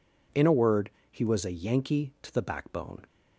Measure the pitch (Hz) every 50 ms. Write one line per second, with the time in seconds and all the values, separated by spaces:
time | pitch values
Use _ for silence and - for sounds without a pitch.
0 | _ _ _ _ _ _ _ 143 147 165 160 123 117 113 107 104 101 - _ _
1 | _ _ _ - 120 107 113 101 90 92 90 82 85 107 123 135 135 - 151 147
2 | 147 135 _ _ - - _ 123 95 - - 71 - - - 85 - - - -
3 | - _ _ _ _ _ _